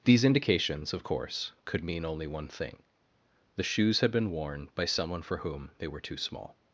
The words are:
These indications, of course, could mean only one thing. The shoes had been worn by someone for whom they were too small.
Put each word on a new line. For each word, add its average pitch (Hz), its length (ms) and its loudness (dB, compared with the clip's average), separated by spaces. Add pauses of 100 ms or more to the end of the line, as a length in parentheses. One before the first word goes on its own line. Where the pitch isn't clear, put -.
These 120 200 10
indications, 90 680 2
of 85 120 -8
course, - 480 -4 (140)
could 80 180 -4
mean 82 220 -6
only 78 200 -4
one 76 220 -8
thing. - 300 -8 (800)
The 95 60 -2
shoes 107 360 4
had 120 120 4
been 110 200 0
worn 73 420 -6
by 87 120 -2
someone 85 360 -2
for 87 160 -6
whom 71 420 -6
they 80 80 -6
were 73 120 -8
too - 180 -10
small. - 380 -10 (180)